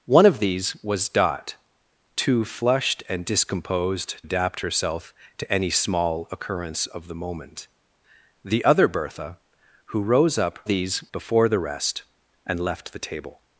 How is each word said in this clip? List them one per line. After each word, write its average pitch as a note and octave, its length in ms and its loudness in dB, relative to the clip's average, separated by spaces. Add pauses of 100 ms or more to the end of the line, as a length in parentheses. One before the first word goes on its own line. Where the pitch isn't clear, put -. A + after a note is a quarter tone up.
One D3+ 200 8
of D#3 140 6
these F#2+ 440 -2
was G#2 260 -2
Dot, E2+ 460 0 (600)
too A#2+ 280 2
flushed B2 640 0
and F2+ 180 -4
discomposed F#2 1000 -2
adapt F2+ 400 -2
herself E2+ 540 -4 (240)
to - 140 -6
any F#2+ 200 2
small E2+ 600 0
occurrence F2 560 -6
of F2 200 -12
the F2 80 -10
moment; E2+ 520 -10 (760)
the G#2 220 0
other D#3 220 6
Bertha, D#2+ 520 -6 (480)
who G#2+ 160 -2
rose C3+ 340 2
up F2 300 -2
these, F#2 460 0
before A2+ 360 2
the G#2+ 100 4
rest, D2 440 -4 (420)
and F2 160 -2
left F2 320 -4
the - 60 -12
table. D2 420 -10 (180)